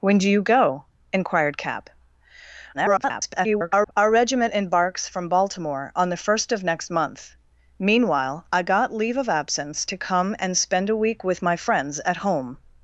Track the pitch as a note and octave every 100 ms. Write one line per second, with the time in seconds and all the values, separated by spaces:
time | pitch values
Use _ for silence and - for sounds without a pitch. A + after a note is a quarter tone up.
0 | G3 G3+ G3 G3+ G3 B3 F3+ C3+ - _
1 | _ F#3+ F3 F3 D3 C#3+ D3+ A2 - _
2 | _ _ _ - - - - - F#3 F#3+
3 | C4+ - - - G3+ G#3 F3 G3+ G#3 -
4 | G#3+ A3+ A#3+ C4 A#3 G#3 F#3+ F3 F3+ -
5 | - F#3 F3 F3+ G3 F#3+ D#3 C#3 C3+ -
6 | F3+ E3+ - G#3+ - A3 F3 E3 - E3
7 | D3+ - - - _ _ _ _ G3 A3+
8 | A3+ C#3+ C3 D3+ - F3+ F3+ F#3+ B3+ G#3+
9 | A3 B3 A#3+ D#3 D3+ - D3 D3+ - F#3+
10 | - F#3 F#3+ G#3+ F#3+ F3+ - F#3 G3 A3
11 | A3 A3 F#3 F3 F3+ E3+ - F#3+ C#3 C#3+
12 | - F3+ G3+ E3 B2+ C#3 - -